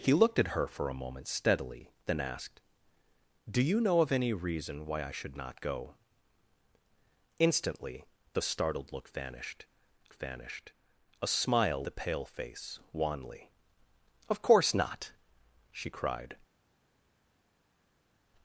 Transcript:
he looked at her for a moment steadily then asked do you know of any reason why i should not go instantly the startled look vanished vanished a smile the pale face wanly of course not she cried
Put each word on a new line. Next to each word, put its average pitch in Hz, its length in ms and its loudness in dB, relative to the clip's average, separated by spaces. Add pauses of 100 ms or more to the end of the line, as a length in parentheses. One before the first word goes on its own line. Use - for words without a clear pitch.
he 131 120 6
looked 220 240 6
at 101 80 4 (100)
her 76 80 4
for 71 240 -4
a 65 60 -4
moment 65 320 -8
steadily 65 640 0 (160)
then 80 120 0
asked 65 400 -8 (880)
do 117 140 2
you 170 180 4
know 185 220 4
of 151 100 4
any 123 220 2
reason 80 540 -4
why 78 160 -2
i 69 80 -6
should 69 260 -10
not 65 240 -10
go 67 320 -4 (1400)
instantly 71 680 0 (280)
the 90 80 0
startled 73 500 -2
look 67 160 -10
vanished - 600 -10 (460)
vanished 62 600 -12 (480)
a 113 60 -2
smile 92 580 2
the 73 80 -4
pale 76 360 -4
face - 520 -10 (140)
wanly 73 560 -4 (800)
of - 140 -2
course 208 320 8
not - 380 -2 (580)
she - 180 -8
cried 64 480 -4 (2000)